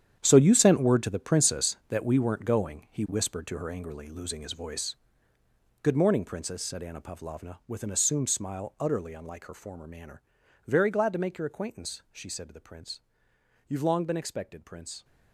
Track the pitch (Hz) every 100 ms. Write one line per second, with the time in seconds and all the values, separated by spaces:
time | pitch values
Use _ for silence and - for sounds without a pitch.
0 | _ _ - 139 151 233 202 160 127 123
1 | 110 95 - 156 - 73 - - _ 110
2 | 120 131 117 110 110 117 82 73 _ -
3 | 101 101 - 85 78 82 82 90 85 73
4 | 73 80 87 80 76 80 82 73 - -
5 | _ _ _ _ _ _ _ _ 151 139
6 | 190 160 85 85 - 90 - 90 85 82
7 | 87 87 80 78 87 90 - 113 107 92
8 | - 147 131 - 95 95 98 _ 147 123
9 | 82 80 85 85 - 80 104 90 80 85
10 | 80 69 _ _ _ _ - 151 202 202
11 | 220 180 185 - 156 - 214 - 85 -
12 | _ - 98 - 82 80 - 82 78 -
13 | _ _ _ _ _ _ _ 143 160 170
14 | 165 165 - - 92 82 - 85 80 -
15 | _ _ _